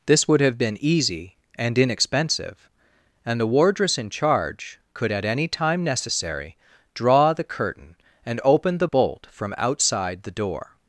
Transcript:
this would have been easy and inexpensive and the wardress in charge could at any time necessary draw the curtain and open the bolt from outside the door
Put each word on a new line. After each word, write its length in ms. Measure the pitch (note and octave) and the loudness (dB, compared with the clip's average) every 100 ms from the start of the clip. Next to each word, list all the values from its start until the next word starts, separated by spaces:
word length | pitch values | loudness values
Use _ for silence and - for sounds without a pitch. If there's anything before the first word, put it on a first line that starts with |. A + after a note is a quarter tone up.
this 220 | - D3+ - | 4 2 4
would 140 | D3+ | 4
have 160 | C#3 A#2+ | 2 0
been 200 | A#2 G#2 | -4 -2
easy 560 | D3 E3 B2+ E2+ F#2 _ _ | 0 0 0 -6 -12 _ _
and 220 | - A#2+ A#2 | -8 -2 2
inexpensive 800 | B2+ G#2 - C3 D#3+ - - - _ _ _ _ _ _ | 2 0 -2 -2 -2 -4 -8 -14 _ _ _ _ _ _
and 140 | A#2 A#2 | -6 -2
the 80 | A2+ | 2
wardress 500 | C3 F3+ G#3 G3 - | 4 4 2 -2 -2
in 120 | G#2+ | -6
charge 720 | - D3+ B2+ D2+ - - - _ | -4 0 0 -2 -8 -16 -18 _
could 180 | - A2+ | -6 -2
at 140 | G2+ | -2
any 220 | G#2 B2 E3 | -2 -2 -4
time 360 | - D#3+ F3 | -2 -2 -2
necessary 760 | E3+ B2+ - - E2 D2 D2 - _ _ _ | -2 -4 -4 -6 -6 -8 -10 -18 _ _ _
draw 380 | - A#2+ C3+ D3+ | -2 6 6 6
the 100 | D#3+ | 2
curtain 520 | - - G#2 - C#2 _ _ _ | -6 -4 -4 -6 -18 _ _ _
and 160 | - A#2+ | -8 0
open 340 | C3+ D#3 F#3 F3+ | 4 4 2 0
the 100 | |
bolt 440 | F3 C3 G2 - - | 0 2 0 -2 -18
from 240 | - G2+ - | -10 -8 -4
outside 680 | A#2+ C#3+ - G#2 F#2 F#2 | -4 0 -2 -2 -4 -6
the 80 | G2 | -12
door 460 | F2+ G2+ D2+ - _ | -6 -6 -6 -10 _